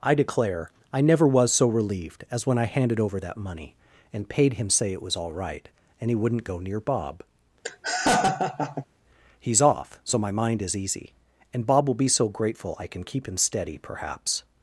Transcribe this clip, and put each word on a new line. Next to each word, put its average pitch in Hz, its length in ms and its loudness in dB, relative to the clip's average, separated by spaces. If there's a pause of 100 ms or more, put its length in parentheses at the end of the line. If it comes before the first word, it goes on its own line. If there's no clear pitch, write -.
I 139 120 4
declare 107 560 0 (200)
I 135 100 0
never 156 260 6
was 123 240 6
so - 180 4
relieved 101 640 -2
as 120 140 -4
when 127 120 2
I 117 60 2
handed 117 360 0
over 98 200 -2
that 90 180 -10
money, 90 380 -10 (380)
and 104 140 -6
paid 139 260 4
him 101 160 -4
say 101 220 2
it 92 100 -6
was 90 140 -6
all 85 160 -6
right, 80 360 -8 (320)
and 117 100 -2
he 120 60 2
wouldn't 113 280 0
go 90 140 -6
near 95 220 -4
Bob. 90 420 -4 (2250)
He's 117 240 4
off, - 400 2
so - 160 -2
my 104 120 -2
mind 110 300 0
is 92 140 -4
easy, - 380 -8 (400)
and 117 120 -4
Bob 139 220 6
will 127 80 2
be 131 140 2
so 117 200 2
grateful 101 500 -4
I 92 80 -10
can 90 180 -10
keep - 240 -8
him 95 80 -8
steady, 82 420 -4
perhaps. - 640 -8 (200)